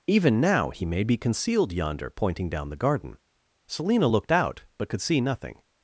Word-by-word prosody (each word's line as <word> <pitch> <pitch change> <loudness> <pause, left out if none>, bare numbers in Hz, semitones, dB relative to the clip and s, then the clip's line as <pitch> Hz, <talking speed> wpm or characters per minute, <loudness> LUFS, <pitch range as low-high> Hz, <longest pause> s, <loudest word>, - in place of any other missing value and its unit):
Even 160 - +5
now 195 +2 +3
he 95 - -7
may 85 +4 -1
be 120 +2 +2
concealed 130 - 0
yonder' 75 -4 -4
pointing 90 0 -3
down 75 -2 -6
the 75 - -9
garden. - - -1 0.5
Selina 210 - +2
looked 110 -4 +1
out, - - +2
but - - -5
could - - -5
see 160 -5 +2
nothing. 120 - -4
115 Hz, 185 wpm, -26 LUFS, -, 0.5 s, Even